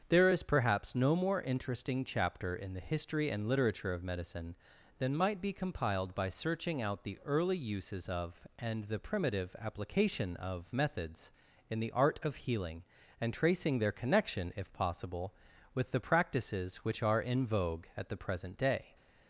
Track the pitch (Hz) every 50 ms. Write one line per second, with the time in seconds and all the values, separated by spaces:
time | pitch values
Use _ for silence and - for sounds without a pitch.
0 | - - 170 175 185 185 180 - - - 147 143 120 120 104 101 - - - 127
1 | 127 139 160 180 185 190 196 185 - 131 127 131 - - 123 - - - 127 131
2 | 131 - - 113 92 90 - - - 90 90 - 98 95 92 92 - - 156 151
3 | - - - 151 151 139 110 104 104 110 131 135 131 113 98 - - 98 90 85
4 | 90 90 90 87 85 - - 85 82 85 85 _ - - - - - - _ _
5 | 131 131 139 160 185 202 214 180 185 202 190 - 190 185 - - 127 107 98 95
6 | 95 92 95 - 95 95 - - - 160 165 156 - 175 165 135 113 101 101 -
7 | _ 202 190 - - 147 143 156 175 185 190 185 139 110 104 98 90 - 101 92
8 | - - 92 87 87 85 85 - - - _ - 120 113 113 110 104 101 110 101
9 | - - - 208 175 131 101 98 92 92 - - 110 110 - - 107 - - 190
10 | 214 202 - - 107 90 - - 92 92 92 90 85 - - 123 147 143 - -
11 | 82 80 82 - - - - _ _ _ _ - _ _ 110 110 113 113 - 120
12 | 139 143 - - - 156 135 - - 135 120 107 92 82 80 82 - _ - -
13 | - - - - 120 117 110 - - 165 185 - - 165 135 120 107 104 - -
14 | - 123 170 214 208 - - 104 87 87 - 101 92 - - - 101 87 85 -
15 | - 90 90 87 90 92 _ - - - - - - - - 131 123 - - 123
16 | - - 165 165 175 - - 131 - - 110 95 90 92 - - - 113 110 -
17 | 117 107 110 113 - 123 123 127 131 107 110 101 90 85 82 82 87 - - -
18 | 101 - 104 - - - 95 87 - 90 95 - 135 135 120 - - - - -
19 | _ _ _ - _